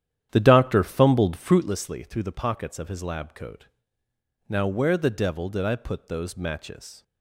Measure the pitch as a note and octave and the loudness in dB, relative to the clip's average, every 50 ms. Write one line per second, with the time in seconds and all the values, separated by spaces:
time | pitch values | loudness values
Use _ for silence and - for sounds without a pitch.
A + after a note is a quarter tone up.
0 | _ _ _ _ _ _ - A2+ G#2+ C3 B2+ C3 B2+ - - G#2 F2+ - - - | _ _ _ _ _ _ 0 4 8 8 8 8 6 4 0 0 0 0 2 4
1 | C3+ C#3 C3 A#2+ G#2+ F#2 D#2+ - - - F3+ F3+ - G2+ G2 - - - E2 A#1+ | 4 6 6 4 2 2 0 -6 0 2 2 2 2 -2 -6 -6 -6 -10 -10 -12
2 | - _ - A#2 G2 F#2+ E2+ - - A#2+ A2+ - - D#2+ - - E2 F2 G2 F2 | -12 _ -8 -6 -6 -6 -8 -6 -6 -6 -6 -6 -10 -12 -10 -12 -10 -10 -10 -8
3 | F2+ F2 E2 D#2+ D2+ D2+ _ - - A#1 G#1+ - - _ _ _ _ _ _ _ | -8 -8 -8 -8 -10 -14 _ -16 -16 -16 -16 -18 -20 _ _ _ _ _ _ _
4 | _ _ _ _ _ _ _ _ _ _ A2 G2+ G2 G2 F#2+ A2 C3+ D#3+ F3+ F3+ | _ _ _ _ _ _ _ _ _ _ -2 -2 -2 0 0 0 0 0 0 2
5 | D#3+ C3+ G#2+ F#2+ G#2 F#2 D#2 E2 F2 F#2+ G2+ G2+ F#2 G#2 A#2+ A#2+ _ - G2 E2+ | 0 -2 0 0 -2 -2 -2 -4 -6 -4 -4 -2 -2 -2 -4 -4 _ -8 -8 -8
6 | _ - E2+ E2 E2+ F2+ - F#2 F2 E2 D#2 D2 - - - - - - - - | _ -8 -8 -6 -6 -8 -8 -6 -6 -6 -6 -8 -10 -16 -18 -18 -18 -20 -20 -20
7 | _ _ _ _ | _ _ _ _